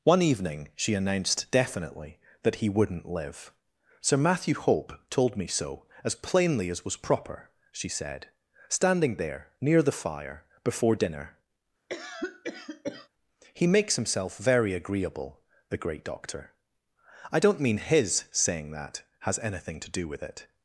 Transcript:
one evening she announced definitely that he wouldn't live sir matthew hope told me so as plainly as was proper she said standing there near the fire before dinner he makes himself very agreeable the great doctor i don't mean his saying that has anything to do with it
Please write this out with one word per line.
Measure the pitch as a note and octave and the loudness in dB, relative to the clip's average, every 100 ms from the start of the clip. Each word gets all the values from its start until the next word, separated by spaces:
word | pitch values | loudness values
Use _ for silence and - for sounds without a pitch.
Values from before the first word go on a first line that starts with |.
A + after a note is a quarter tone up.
one | - F#3 | 6 6
evening | E3+ A2+ F2+ D2+ D2 | 6 2 -2 -6 -12
she | - - | -6 -2
announced | G2+ F#2+ G2 F#2 - - | 0 0 0 0 -2 2
definitely | B2+ B2+ - E2 - D2+ - - _ | 2 2 -4 -8 -10 -14 -16 -20 _
that | A#2 | -2
he | G#2 G#2+ | 2 0
wouldn't | G2 G2+ E2+ - | 2 2 0 -6
live | E2+ C#2+ - - _ _ _ _ _ | -6 -6 -10 -20 _ _ _ _ _
sir | - C#3 | 0 4
matthew | D#3 F3+ - | 4 2 0
hope | C#3+ - F2 - - _ | 0 2 2 0 -16 _
told | - B2+ G2+ | 2 2 0
me | |
so | E2 - D2 C#2 _ - | -4 -4 -4 -10 _ -6
as | A#2+ | -6
plainly | - - F#3 F3 C3+ F2+ | -4 2 4 4 2 -2
as | F2 | -4
was | G2 - | -6 -8
proper | - C3+ - - - _ _ | 0 0 0 -14 -16 _ _
she | - F#2 | -10 -8
said | - D2 C#2 - _ _ _ - | -6 -8 -10 -14 _ _ _ -8
standing | - F#3 F3+ D3 F#2 | 2 2 4 2 0
there | D#2+ C2+ - _ | -4 -6 -14 _
near | C3+ E3 | 4 6
the | C#3+ | 4
fire | - - D2+ C#2+ D2 _ _ | 0 -6 -6 -10 -14 _ _
before | - - A2+ | -4 2 2
dinner | G#2+ F#2+ D2+ C#2+ _ _ _ _ _ _ - - - F#4 - - - - D#4+ C#4+ - - _ _ _ - | 4 0 -2 -12 _ _ _ _ _ _ -12 -10 -8 -8 -8 -12 -12 -14 -10 -10 -12 -20 _ _ _ -20
he | - F3 | 0 4
makes | G3+ G#3 - | 4 2 -2
himself | A2 G#2 F#2+ - | -2 -2 -4 0
very | G#2 B2+ G#2+ | 4 4 4
agreeable | F2+ E2 G2+ F2 - C2+ - _ _ _ | 0 -2 -2 -2 -4 -10 -12 _ _ _
the | - | -6
great | E2+ D2+ | -4 -6
doctor | - - - D2 - _ _ _ _ _ _ - - | -10 -10 -10 -12 -14 _ _ _ _ _ _ -20 -2
i | D#3+ | 4
don't | G3+ F3+ | 4 4
mean | C3 G#2 | 2 0
his | - D#3 G2+ - - | 4 4 4 -2 -4
saying | - - E2+ D2+ | -2 -2 -2 -6
that | D2+ C#2+ - _ _ | -10 -10 -14 _ _
has | - G2 | -4 -4
anything | A#2 F2+ - D#2+ | -4 -6 -10 -12
to | - | -8
do | F#2+ E2 | -6 -6
with | D2 | -8
it | D#2 - - _ | -10 -14 -20 _